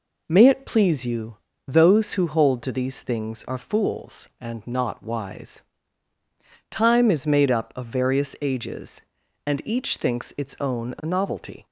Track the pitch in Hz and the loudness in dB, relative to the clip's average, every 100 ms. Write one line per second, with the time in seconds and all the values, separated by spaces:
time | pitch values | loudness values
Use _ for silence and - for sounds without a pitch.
0 | _ _ - 165 254 269 - 226 196 143 | _ _ 2 8 8 6 -2 2 2 0
1 | 123 117 113 110 _ _ - 139 170 214 | -2 -4 -6 -14 _ _ 0 6 6 6
2 | 208 - 170 156 143 123 127 123 131 - | 2 -2 0 2 2 2 -2 -4 -4 -6
3 | - 117 110 110 - 127 - 214 175 101 | -4 -4 -4 -8 -8 -10 -4 -2 0 -4
4 | - - - _ 117 117 123 123 120 - | -10 -18 -20 _ -10 -8 -4 -2 -2 -4
5 | 107 117 98 104 - - _ _ _ _ | -6 -6 -6 -12 -14 -18 _ _ _ _
6 | _ _ _ _ _ _ _ - 226 233 | _ _ _ _ _ _ _ 0 4 4
7 | 240 156 156 143 139 120 - - 117 127 | 4 2 2 4 4 2 -2 -12 -6 -2
8 | 127 135 143 - 143 127 104 - - - | 0 0 -2 -4 -4 -4 -6 -10 -12 -18
9 | _ _ _ _ - 143 - 240 - - | _ _ _ _ -4 -4 -2 -4 -4 -2
10 | 135 120 - - 139 - 139 123 117 - | -2 -2 -6 -8 -8 -4 -4 -4 -6 -6
11 | 156 180 190 98 - - - | -4 -4 -4 -6 -10 -16 -18